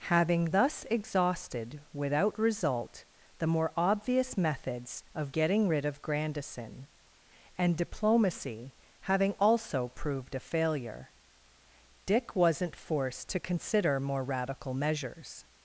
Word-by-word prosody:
Having 170 -1 +3
thus 260 +10 +3
exhausted 180 - -1
without 145 +10 0
result 165 - 0 0.4
the 160 - 0
more 160 0 +1
obvious 215 +8 +1
methods 130 -7 -2
of 145 -3 -5
getting 185 +8 +3
rid 150 -5 +1
of 145 0 -4
Grandison, 145 -5 -4 0.7
and 175 -2 +2
diplomacy 175 - +1 0.3
having 195 +1 +2
also 205 - +3
proved 135 +1 -6
a 130 - -3
failure, 155 -7 -2 0.9
Dick 225 +3 +1
wasn't 175 -1 +3
forced 135 -5 -3
to 185 - -1
consider 180 -3 +1
more 135 0 -2
radical 130 0 -4
measures. 145 -1 -4
160 Hz, 110 wpm, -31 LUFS, 135-190 Hz, 0.9 s, Having